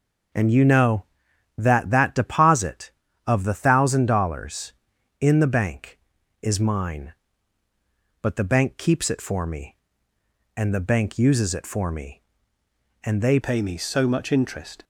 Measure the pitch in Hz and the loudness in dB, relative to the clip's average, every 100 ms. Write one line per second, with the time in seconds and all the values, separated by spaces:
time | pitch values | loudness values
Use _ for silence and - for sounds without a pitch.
0 | _ _ _ 104 110 123 135 135 123 107 | _ _ _ 0 2 4 6 4 4 0
1 | _ _ _ _ _ - 117 120 - 127 | _ _ _ _ _ -2 2 2 2 0
2 | 135 - 113 - 160 147 90 - - _ | 2 -2 -2 4 4 4 0 -10 -20 _
3 | _ _ - 117 98 98 139 127 139 135 | _ _ -2 -2 -2 0 2 4 4 2
4 | 120 107 90 71 58 - - _ _ _ | 2 0 0 -6 -10 -12 -14 _ _ _
5 | _ _ 143 151 147 123 95 69 - _ | _ _ 2 4 2 0 -2 -6 -20 _
6 | _ _ _ _ 110 104 110 104 90 76 | _ _ _ _ -4 0 0 0 -4 -8
7 | 71 _ _ _ _ _ _ _ _ _ | -14 _ _ _ _ _ _ _ _ _
8 | _ _ 110 - 98 131 131 - - 165 | _ _ -6 -4 0 0 0 -2 0 0
9 | - - - 98 82 76 71 _ _ _ | -2 -8 -6 -6 -4 -8 -12 _ _ _
10 | _ _ _ _ _ - 104 101 90 117 | _ _ _ _ _ -4 -2 -2 0 0
11 | 104 - 127 131 101 87 - 107 90 80 | 0 0 2 2 0 -4 -6 -6 -4 -6
12 | 67 - _ _ _ _ _ _ _ _ | -10 -18 _ _ _ _ _ _ _ _
13 | - 107 123 139 - 120 101 87 - 135 | -4 -2 2 0 0 -4 -4 -6 -6 -2
14 | 127 127 - 143 123 80 - - | 0 -2 0 0 0 -6 -16 -20